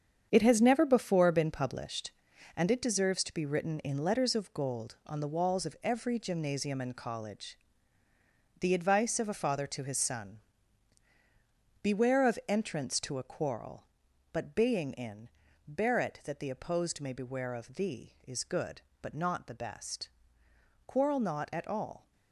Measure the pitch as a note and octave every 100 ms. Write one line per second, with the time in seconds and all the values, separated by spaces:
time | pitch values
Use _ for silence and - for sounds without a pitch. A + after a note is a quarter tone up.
0 | _ _ _ A3+ A3 A3 A#3+ C4+ D4+ B3
1 | - F#3+ F3 E3 D#3 - C3+ C3+ - -
2 | - _ _ _ - - F3 B3+ B3+ F#3+
3 | F#3+ F#3 - - C#3+ D3 D#3+ D#3 - C#3
4 | D#3+ A#3 B3 A3+ F#3+ - C3+ A#2+ A2+ -
5 | - D3+ D3 D#3+ F3+ F#3 F#3+ - G3 A#3
6 | B3 A#3 - E3+ D3 C#3 D3 C3+ B2+ B2
7 | B2 A#2 A2 G2 - - _ _ _ _
8 | _ _ _ _ _ _ F#3 F3+ F3 G3+
9 | A#3 - G#3+ G3+ D#3 C#3 C#3 - C3+ C3
10 | - B2 G2 G#2+ _ _ _ _ _ _
11 | _ _ _ _ _ _ _ _ G#3 G3+
12 | A#3 C4+ B3+ - - G#3 G#3+ D#3+ C3 -
13 | - C3+ - - D3+ A2+ - - _ _
14 | _ _ _ E3 D3 G3+ A#3 A3 C#3 -
15 | A#2+ G#2 A#2 _ _ _ - D3 A3+ A#3
16 | A#2+ - - C#3 C#3+ B2+ - F3 E3+ -
17 | C#3 B2+ B2 C3 B2+ A#2+ A#2 B2+ G3 A#2
18 | C#3+ _ - B2 - F3 G2 - _ _
19 | C3 C#3 F3+ F3 - A2+ A2+ - - -
20 | - _ _ _ _ _ _ _ - B3+
21 | C#4+ C#4 G3+ D3 D3 E3 - G#3+ E3+ -
22 | _ _ _